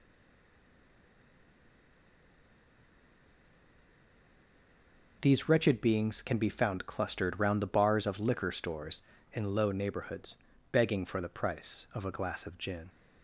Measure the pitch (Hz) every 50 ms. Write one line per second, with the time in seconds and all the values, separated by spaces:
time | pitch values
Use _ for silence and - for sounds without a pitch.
0 | _ - _ _ - _ _ _ - _ - - _ - - - - _ - -
1 | - _ _ - - - - - - - - - - - _ - _ - - _
2 | - - - - - - - - - _ - - _ - _ - - - - -
3 | - - - - - - - _ - - - - - - - - - - _ -
4 | - - - - - - - - - - - - - _ - - - - - -
5 | - - - - - 139 135 120 - - 160 160 - 160 131 104 - 117 110 107
6 | 110 107 107 - - - 120 107 110 101 - - 123 104 95 92 - - - -
7 | 104 - - - 98 90 87 - 104 101 104 104 101 95 - 107 101 107 107 107
8 | - 104 95 98 104 120 123 - 101 90 - - - 90 80 76 73 80 85 -
9 | - - - - - _ - 120 104 101 98 107 107 101 95 95 101 101 98 90
10 | - - 90 92 - - - _ - - - - _ _ - 123 117 104 110 98
11 | 92 - - 95 87 85 - - - 95 82 78 - - - - - - - 117
12 | 95 95 90 - 95 90 85 - - 87 90 - - 98 92 85 82 92 _ -
13 | - - - -